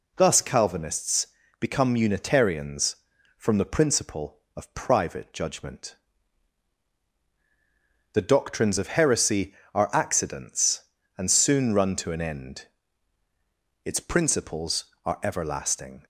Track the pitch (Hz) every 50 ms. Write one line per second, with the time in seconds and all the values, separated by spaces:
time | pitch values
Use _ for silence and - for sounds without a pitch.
0 | _ _ _ - 185 180 - - - - - 120 107 92 87 85 80 78 - -
1 | - - - - - _ _ _ _ _ _ _ - - - - 135 127 120 117
2 | 113 107 101 95 - - 151 139 120 98 82 76 71 73 71 71 - - - _
3 | _ _ _ _ _ _ _ _ - - 107 98 90 - - - 156 147 - -
4 | - - - 80 76 69 _ _ _ _ _ - - _ _ - - - 131 107
5 | 87 80 - - - _ - - 87 78 - - - 69 64 - - - - _
6 | _ _ _ _ _ _ _ _ _ _ _ _ _ _ _ _ _ _ _ _
7 | _ _ _ _ _ _ _ _ _ _ _ _ _ _ _ _ _ _ _ _
8 | _ _ _ 107 95 - 139 135 - - - - 117 104 95 98 92 - - 165
9 | 160 143 120 110 - - 110 98 92 - _ - _ _ - 98 104 - - 151
10 | - - - - 95 82 - 69 64 55 _ - - - - - _ _ _ _
11 | _ _ _ - 92 90 - - - - 143 139 131 120 104 101 95 95 92 -
12 | - 90 82 82 82 80 76 69 65 65 67 - - _ _ _ _ _ _ _
13 | _ _ _ _ _ _ _ _ _ _ _ _ _ _ _ _ _ - - -
14 | - - - 175 165 143 - 95 - - - 80 82 80 - - - _ _ _
15 | _ 90 82 - - 104 - 90 82 76 71 67 - - - - 67 65 65 65
16 | _